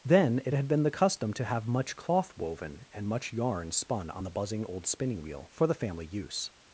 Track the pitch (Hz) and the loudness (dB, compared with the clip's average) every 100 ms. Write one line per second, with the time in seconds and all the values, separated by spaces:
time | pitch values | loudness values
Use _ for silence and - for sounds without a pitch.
0 | 131 180 147 123 127 139 139 151 151 - | 8 6 8 2 2 0 2 4 4 4
1 | 196 - 107 - 117 117 113 123 143 - | 2 4 -2 -2 -2 0 2 0 0 -4
2 | - 180 175 - 82 82 80 71 - 104 | 0 2 0 -6 -6 -4 -8 -10 -12 -6
3 | 101 117 - 113 123 95 82 - - 110 | -2 -2 -4 -2 -2 -2 -2 -4 -2 -4
4 | 82 - 95 92 101 110 110 92 - - | -4 -6 -6 -4 -4 -4 -4 -6 -6 -2
5 | 131 101 76 71 71 - 160 - 107 82 | -2 -2 -6 -10 -12 0 2 2 -2 -4
6 | 80 101 90 - - - - | -6 -8 -8 -8 -10 -14 -20